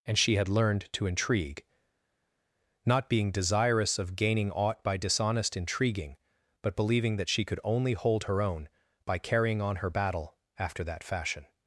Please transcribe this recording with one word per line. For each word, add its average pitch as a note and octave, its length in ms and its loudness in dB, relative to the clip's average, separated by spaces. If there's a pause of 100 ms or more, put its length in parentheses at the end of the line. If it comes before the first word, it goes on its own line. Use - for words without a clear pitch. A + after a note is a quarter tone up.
And A2 120 2
she - 180 4
had G2 140 2
learned G#2 440 2
to - 120 -2
intrigue, F2+ 580 -2 (1200)
not B2+ 240 2
being G#2 220 2
desirous G#2 680 2
of F#2+ 180 -6
gaining G#2+ 360 2
aught G2+ 320 -2
by G2 140 0
dishonest G#2+ 580 0
intriguing, F#2 600 -2 (460)
but G2+ 140 -2
believing A2 400 2
that G2 140 -2
she G#2+ 140 0
could G2 200 -4
only A#2+ 300 0
hold A2 300 0
her G2 160 0
own E2+ 280 -2 (380)
by F#2 120 -2
carrying A2+ 440 0
on G2+ 160 -2
her F#2 120 -2
battle F2 480 -2 (220)
after F2+ 260 -4
that E2 200 -8
fashion. D#2+ 440 -6 (180)